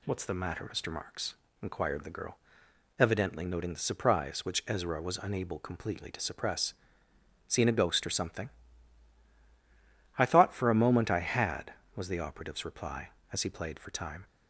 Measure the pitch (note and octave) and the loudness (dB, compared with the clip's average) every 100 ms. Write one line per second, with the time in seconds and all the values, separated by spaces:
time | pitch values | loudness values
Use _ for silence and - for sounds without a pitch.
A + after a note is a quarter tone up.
0 | - C3 - F#2 F2+ D#2+ - - - D#2 | -4 -4 -2 -2 -2 -4 -8 -8 -6 -8
1 | - - - - _ _ G#2 - E2 D2 | -10 -10 -10 -10 _ _ -10 -2 -2 -2
2 | D#2+ - G1+ - _ - _ _ _ - | -6 -10 -10 -12 _ -20 _ _ _ 2
3 | A#2+ G#2+ F#2+ D2+ F2+ F2 F2 E2 - - | 4 4 0 -2 -4 -4 -4 -6 -6 0
4 | C3 F#2 C#2 - - F2 - G2+ F2 D#2 | 2 2 0 -8 -6 -6 -4 -4 -2 -4
5 | F2 F#2 G2 G2 F2+ D#2+ - F2+ A2+ F#2 | -4 -6 -4 -4 -4 -8 -10 -8 -6 -6
6 | G#2+ - - - G#2+ E2 - - _ _ | -10 -8 -8 -4 -4 -2 -6 -6 _ _
7 | _ _ _ _ _ - A#2 A2+ F2 - | _ _ _ _ _ 4 4 4 2 2
8 | - - G#2 - A2+ - - - - - | 0 -4 -4 -6 -10 -12 -20 -20 -20 -20
9 | - _ _ _ _ _ _ _ _ _ | -20 _ _ _ _ _ _ _ _ _
10 | _ - B2+ E3 F#3 - A#2+ A2 A#2+ B2 | _ 2 8 8 8 6 4 6 8 6
11 | G#2+ F2 E2+ B2 G#2 C#2 - - _ - | 4 0 2 0 0 -2 -10 -20 _ -8
12 | F2+ F2 D2+ - D#2+ - - - D#2 C#2 | -4 -2 -4 -8 -10 -8 -10 -8 -8 -8
13 | F2+ _ _ F#2+ G2 - E2 D2 - - | -12 _ _ -4 -4 -4 -8 -8 -12 -8
14 | D#2+ D#2+ - _ | -8 -10 -16 _